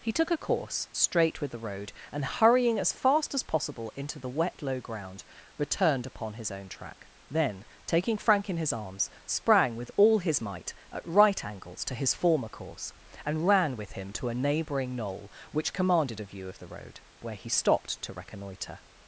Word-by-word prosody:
He 225 Hz, -, -1 dB
took 325 Hz, +8 st, +1 dB
a 340 Hz, -, +3 dB
course -, -, -2 dB
straight 165 Hz, -2 st, +3 dB
with 145 Hz, -2 st, -3 dB
the 120 Hz, -, -8 dB
road, 100 Hz, -2 st, -7 dB, 0.2 s
and 145 Hz, -1 st, -3 dB
hurrying 230 Hz, -, +5 dB
as -, -, +3 dB
fast 285 Hz, +2 st, +2 dB
as 270 Hz, -, +1 dB
possible 140 Hz, -8 st, -3 dB
into 140 Hz, +1 st, -7 dB
the 125 Hz, -1 st, -8 dB
wet 165 Hz, +2 st, -2 dB
low 130 Hz, -2 st, -2 dB
ground, 100 Hz, -5 st, -9 dB, 0.4 s
returned 145 Hz, -3 st, +1 dB
upon 110 Hz, -4 st, -8 dB
his 110 Hz, -1 st, -5 dB
own 100 Hz, -1 st, -9 dB
track; -, -, -13 dB, 0.2 s
then, 135 Hz, -10 st, -1 dB, 0.2 s
taking 185 Hz, +7 st, +1 dB
Frank 205 Hz, -1 st, +3 dB
in 180 Hz, -, -2 dB
his 160 Hz, -2 st, +1 dB
arms, 100 Hz, -4 st, -3 dB, 0.2 s
sprang 120 Hz, -2 st, +4 dB
with 120 Hz, +1 st, -8 dB
all 220 Hz, +2 st, +8 dB
his 165 Hz, -, +1 dB
might, 100 Hz, -7 st, -6 dB, 0.2 s
at -, -, -9 dB
right 200 Hz, +3 st, +5 dB
angles, 95 Hz, -3 st, -8 dB
to -, -, -3 dB
his 130 Hz, +1 st, +2 dB
former 155 Hz, -10 st, +2 dB
course, -, -, -10 dB, 0.3 s
and 155 Hz, +5 st, 0 dB
ran 180 Hz, -9 st, +5 dB
with 105 Hz, -3 st, -9 dB
him 95 Hz, +1 st, -8 dB
to 120 Hz, -, -3 dB
a 120 Hz, -, -4 dB
neighbouring 140 Hz, -1 st, -1 dB
knoll, 100 Hz, -3 st, -7 dB, 0.2 s
which 155 Hz, +1 st, -1 dB
commanded 165 Hz, -, +1 dB
a -, -, -7 dB
view 95 Hz, -1 st, -11 dB
of 95 Hz, -, -12 dB
the -, -, -14 dB
road, -, -, -14 dB, 0.2 s
where -, -, -8 dB
he -, -, -12 dB
stopped -, -, +2 dB
to -, -, -6 dB
reconnoitre. 100 Hz, -1 st, -10 dB
140 Hz, 195 wpm, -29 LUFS, 110-175 Hz, 0.4 s, all